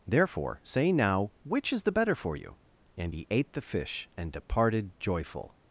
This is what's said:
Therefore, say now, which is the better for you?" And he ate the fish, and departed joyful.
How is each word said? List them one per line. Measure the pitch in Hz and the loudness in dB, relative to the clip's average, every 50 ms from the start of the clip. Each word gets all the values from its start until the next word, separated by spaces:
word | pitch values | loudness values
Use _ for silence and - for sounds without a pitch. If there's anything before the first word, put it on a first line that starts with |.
| _ | _
Therefore, | - 101 147 185 180 - 80 71 62 55 - _ | 4 4 4 4 4 2 -4 -4 -4 -6 -8 _
say | - - 127 143 180 | -2 0 2 4 4
now, | 185 151 113 98 95 95 101 104 _ _ _ | 4 4 4 4 4 2 0 -2 _ _ _
which | 139 202 285 - - | -2 -2 -2 0 0
is | 277 220 - | -2 0 0
the | 214 | 2
better | 190 220 226 220 165 | 2 2 2 2 0
for | - - 87 76 | 0 -2 -4 -4
you?" | - - 50 - _ _ _ _ _ _ _ _ | -4 -10 -14 -18 _ _ _ _ _ _ _ _
And | - 85 85 | -6 -6 -4
he | 82 80 - _ | -4 -6 -4 _
ate | 104 165 190 - | 0 0 0 0
the | - 147 | -6 -10
fish, | - - - 92 - - - - - _ _ | -8 -4 -4 -4 -4 -4 -8 -10 -10 _ _
and | - 85 80 | -8 -8 -6
departed | 73 76 - - - 117 113 113 110 110 104 92 - _ | -8 -10 -6 -2 2 2 2 4 2 0 -4 -4 -10 _
joyful. | - 104 90 85 76 - - 71 50 - - _ _ _ | -2 -2 -2 -2 -2 -6 -10 -12 -12 -12 -18 _ _ _